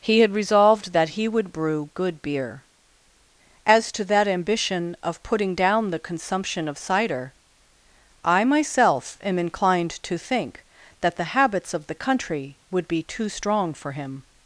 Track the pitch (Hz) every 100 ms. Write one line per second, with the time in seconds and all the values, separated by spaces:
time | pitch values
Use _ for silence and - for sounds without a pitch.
0 | - 220 214 202 202 208 208 214 190 170
1 | 160 208 220 226 190 160 160 156 147 -
2 | 185 160 147 143 123 127 _ _ _ _
3 | _ _ _ _ _ _ - 220 220 -
4 | 190 208 208 180 175 220 - 180 170 175
5 | 170 165 - 214 196 180 185 220 208 165
6 | - 165 - 196 190 180 156 143 - 190
7 | 226 131 131 _ _ _ _ _ _ _
8 | _ _ 165 180 240 294 294 - 214 135
9 | - - 202 180 170 - 190 180 170 -
10 | - 170 - 247 139 - _ _ - _
11 | 175 - 165 254 269 196 - 170 151 160
12 | - 262 - 156 135 - _ 185 165 165
13 | 160 - 214 - 208 214 175 147 147 139
14 | 139 135 - _